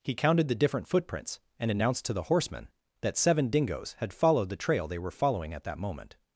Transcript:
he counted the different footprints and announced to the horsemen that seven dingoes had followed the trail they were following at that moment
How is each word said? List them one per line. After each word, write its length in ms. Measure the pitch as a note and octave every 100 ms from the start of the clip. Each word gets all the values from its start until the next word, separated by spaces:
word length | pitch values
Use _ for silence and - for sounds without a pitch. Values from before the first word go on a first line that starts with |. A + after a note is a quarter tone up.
he 120 | -
counted 320 | A#2+ D3+ E3+ D3
the 80 |
different 320 | A2+ C#3+ C3 -
footprints 520 | F3+ F3+ D2+ - - _ _
and 100 | A#2
announced 360 | G2+ A2+ B2
to 80 | -
the 100 | G2
horsemen 460 | E2+ E3+ - A#1+ A1 _ _ _
that 160 | G#2+ -
seven 320 | E3+ D3+ C3
dingoes 460 | D3 B2 D2 - -
had 140 | G#2+
followed 360 | - D#3+ D3 F#2+
the 60 |
trail 320 | F#2+ - C3+ D#2
they 120 | E2+
were 120 | F2
following 420 | - C#3+ G#2 D#2
at 100 | D#2
that 140 | - D2+
moment 380 | G2 D2 G#1 - _